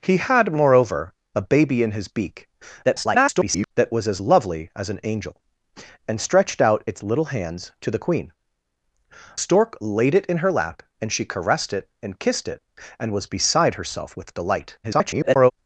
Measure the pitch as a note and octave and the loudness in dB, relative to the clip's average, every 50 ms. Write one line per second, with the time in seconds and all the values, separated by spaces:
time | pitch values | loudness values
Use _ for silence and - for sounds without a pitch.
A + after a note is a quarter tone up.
0 | - - F#3 F3 - - C4 B3 A3 G3+ D#3 D3+ D3+ C#3 B2+ B2+ B2+ A2 F2 D2 | 2 2 0 0 2 2 2 2 2 2 2 2 6 6 6 6 6 4 -2 -6
1 | D#2+ F#2 _ _ _ _ _ G#2+ G2 - C3+ D3 D#3 C#3 C3+ A#2+ A#2 A2 G#2 A2 | -6 -8 _ _ _ _ _ -4 0 2 4 4 4 2 2 0 0 0 -2 -6
2 | F#2 - _ A#2 G2 E2 _ - - _ _ _ - - - - _ B2+ - - | -8 -6 _ -4 -4 -4 _ -16 -20 _ _ _ -20 -20 -20 -2 _ 0 0 0
3 | - A2+ G#2 - C4+ C#4+ - - C#3 G2 - F2 G#2 _ _ - A#2+ - A2+ A#2 | -2 0 2 2 2 2 2 0 0 0 -2 -4 -4 _ _ 0 0 0 0 -2
4 | G2+ A2 G2 F#2 G2 A2 F3+ F3 A2+ F#2+ E2 D#2+ D#2+ - _ - G2+ G#2 G2+ F2+ | -2 -2 -4 -2 2 4 4 4 4 0 -6 -8 -8 -12 _ -10 -8 -8 -8 -6
5 | - A2 A2 G#2+ F2+ E2+ - _ _ _ _ _ _ _ _ - - - - _ | -6 -6 -6 -4 -6 -10 -14 _ _ _ _ _ _ _ _ -20 -20 -20 -20 _
6 | _ - A2 A2 - - - F#3 G3 - - - B2+ A2 G#2+ - - - G2 - | _ -6 -6 -6 -4 4 4 4 4 2 0 2 4 4 4 2 0 -8 -10 -8
7 | - G2+ A2+ C#3+ D#3+ C#3+ C#3 A2 F2 E2 E2+ F2+ - - _ _ - B2+ A2 G#2+ | -6 -4 -2 -2 -2 -4 -4 -6 -6 -6 -8 -10 -14 -18 _ _ -6 -6 -6 -4
8 | - - E3+ A#2 D2 - _ _ _ _ _ _ _ _ _ _ _ _ _ _ | -2 -2 -2 -2 -4 -8 _ _ _ _ _ _ _ _ _ _ _ _ _ _
9 | _ _ - - - - - - - - E3+ G3+ A3+ A3+ - - G#2+ G#2+ G2+ G#2+ | _ _ -20 -20 -20 -18 -12 -12 -2 2 2 2 2 0 -4 -8 -6 -4 0 2
10 | A#2 C3+ D3 G3+ G3+ - F3 E3 D#3 G3 E3+ A2+ D#2+ E2 E2 - - _ _ _ | 2 4 4 2 2 0 -4 0 0 0 0 0 -2 -4 -8 -14 -20 _ _ _
11 | A2 A2 - - A2 - - F#2+ E2+ F#2+ C3+ D#3+ - - G#2 F#2+ - _ _ _ | -8 -6 -4 -6 -6 -6 -6 -4 0 0 0 0 -2 -6 -6 -8 -8 _ _ _
12 | - G2+ F#2 _ - A#3+ B3 - - - D#2+ - _ _ _ - - - - - | -12 -12 -12 _ -2 -2 -2 -2 -6 -10 -10 -10 _ _ _ -20 -20 -20 -12 -8
13 | - A2+ G2+ G2+ - _ - F#2+ - - - D#3 E3+ C3 - - - - - - | -6 -4 -4 -4 -4 _ -6 -4 -2 0 2 2 2 2 0 -2 -10 -10 -8 -10
14 | D2+ - - F2+ F2+ - _ - F2 F#2+ G2 F2 - - - _ _ A2+ G#2 D3+ | -10 -10 -12 -16 -16 -12 _ -8 -2 -2 -2 -4 -4 -12 -20 _ _ -2 0 0
15 | F3+ - - A#2+ - - - C3+ B2+ B2+ _ _ _ | 0 0 -2 -2 0 0 4 4 4 4 _ _ _